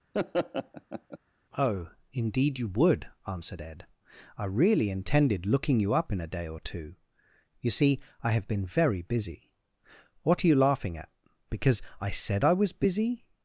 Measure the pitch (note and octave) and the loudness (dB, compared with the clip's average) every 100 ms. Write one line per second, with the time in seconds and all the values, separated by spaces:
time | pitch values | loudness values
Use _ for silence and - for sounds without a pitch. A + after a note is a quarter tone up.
0 | _ - - - - - - - _ - | _ -6 -2 -4 -4 -8 -10 -20 _ -16
1 | _ - _ _ _ - C3+ F#2+ E2+ _ | _ -20 _ _ _ -2 -2 -2 -8 _
2 | _ C3 A2+ B2+ C#3+ C3 A2+ F#2+ F3 G2 | _ -4 -2 0 0 0 -4 2 2 2
3 | - _ - F#2 - E2 D#2 D#2+ - _ | -4 _ -10 -8 -8 -10 -12 -14 -20 _
4 | _ - - - G2+ G2+ F#3 G3 G#2 F#2+ | _ -20 -18 -8 -4 2 4 4 0 -2
5 | - D3 C#3+ F#2+ F#2 C3+ - B2 G2+ C#3 | 2 4 4 2 0 0 2 2 2 0
6 | - G2+ E2 F2 E2 D#2+ - F2 D#2 - | 0 -4 -4 -6 -6 -8 -8 -8 -10 -16
7 | _ _ _ _ _ _ A#2+ - C#3+ C3+ | _ _ _ _ _ _ -2 2 2 2
8 | - _ A#2 A2+ F#2+ G#2+ F2+ - D#3+ F#2+ | -6 _ -2 -2 0 -4 -2 0 2 0
9 | F2 A#2+ G2 D2 _ _ _ _ _ - | -2 -4 -4 -8 _ _ _ _ _ -20
10 | _ _ D#3 F3 F3 C3+ C3+ C3+ F#2 D#2+ | _ _ 0 2 4 6 4 2 -4 -8
11 | - _ _ _ _ - C3+ A#2+ - - | -14 _ _ _ _ 2 2 2 -2 -8
12 | G2+ - - G2+ C#3+ F#3 G3+ - G3 F3+ | -4 -2 0 2 2 2 0 0 0 0
13 | A3+ A#3+ _ _ | -2 -4 _ _